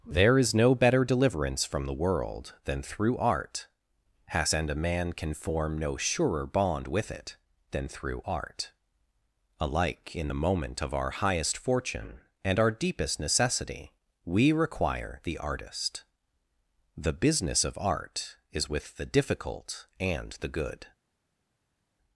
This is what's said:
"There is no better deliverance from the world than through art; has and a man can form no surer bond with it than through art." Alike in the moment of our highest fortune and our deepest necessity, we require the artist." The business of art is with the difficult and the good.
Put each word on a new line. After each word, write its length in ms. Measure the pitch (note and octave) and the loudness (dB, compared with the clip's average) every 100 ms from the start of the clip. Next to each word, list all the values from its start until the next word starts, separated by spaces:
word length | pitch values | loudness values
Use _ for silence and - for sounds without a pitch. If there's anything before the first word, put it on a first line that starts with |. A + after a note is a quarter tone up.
"There 320 | - E2 G#2 C3+ | -2 4 6 6
is 140 | A#2 | 4
no 220 | A2 B2 | 6 6
better 300 | C3 B2 B2+ | 6 6 6
deliverance 580 | B2+ B2+ C3+ D#2+ C#2 C2 | 4 4 4 2 -2 -2
from 220 | - D2+ | -2 -2
the 80 | C#2 | -2
world 600 | C2+ F2 E2+ A1 G#1+ B1 - | 0 2 2 -2 -6 -12 -10
than 160 | - C2+ | -4 -4
through 360 | - - G#2+ B2+ | -6 0 0 2
art; 500 | A#2+ E2 - - - _ _ _ _ _ | 2 0 -2 -10 -12 _ _ _ _ _
has 280 | - E2+ D#2 | -4 -2 0
and 160 | D#2+ D#2 | 0 0
a 60 | |
man 380 | C#2+ E2+ F2 F2 | 0 0 0 -2
can 200 | - D#2 | -4 -4
form 440 | D2+ - D#2+ D#2 D#2 | -4 -2 0 0 0
no 180 | D2+ | -2
surer 500 | C#2 - - D3+ D#2 | -2 -2 0 0 0
bond 420 | C#2 G2 F#2+ D2 C2+ | 0 2 2 0 -2
with 240 | F2+ - | -2 -2
it 260 | - - - _ _ _ | -10 -12 -18 _ _ _
than 160 | C#2+ C2+ | -6 -6
through 360 | - C#2 B1 | -6 -6 -6
art." 460 | - E2+ - - - _ _ _ _ _ _ _ _ _ | -4 -6 -6 -10 -10 _ _ _ _ _ _ _ _ _
Alike 560 | D2 D2+ F2 - - | 0 2 0 -2 -10
in 140 | E2+ D2+ | -6 -2
the 80 | |
moment 460 | C#2 D#2+ F#2 C2+ C2 | 0 2 0 -2 -6
of 120 | C#2+ | -4
our 180 | C2+ C2 | -2 -4
highest 460 | - G2+ F2 D2 - | -2 0 0 -2 -4
fortune 640 | - B2+ - - - - _ _ | 0 -2 -2 -8 -10 -16 _ _
and 140 | G2 F#2+ | 0 4
our 120 | A2+ | 2
deepest 480 | A2 F3+ - D#2 - | 2 -4 -2 -4 -2
necessity, 760 | - - B2 - - - - _ _ _ | 0 2 2 0 -6 -10 -14 _ _ _
we 280 | - F#2 C#3 | 0 4 6
require 680 | D#3 E3 - D#2 B1+ A1 - | 4 0 0 0 0 -6 -8
the 160 | - D2+ | -6 -4
artist." 680 | D2+ C2+ G1+ - - - _ _ _ _ _ _ _ _ _ - | -4 -6 -8 -8 -6 -8 _ _ _ _ _ _ _ _ _ -4
The 160 | D#2 | -4
business 520 | D2 C3 D#3 E2 C2+ | 2 2 2 0 0
of 120 | D2 - | -2 -2
art 580 | G2 D#2+ - - - - _ | -2 -2 -4 -12 -12 -16 _
is 160 | D#2+ D2 | -6 -2
with 280 | D2 - - | -4 -6 -10
the 80 | |
difficult 840 | D2 C3+ - - - G#1 - - - _ | 0 0 2 -4 -4 -10 -12 -14 -16 _
and 340 | F#2+ D2 G#1+ - | -2 -2 -6 -8
the 80 | D2 | -6
good. 380 | D#2 C#2+ - - _ _ _ _ _ _ _ _ _ _ _ _ | -4 -4 -6 -18 _ _ _ _ _ _ _ _ _ _ _ _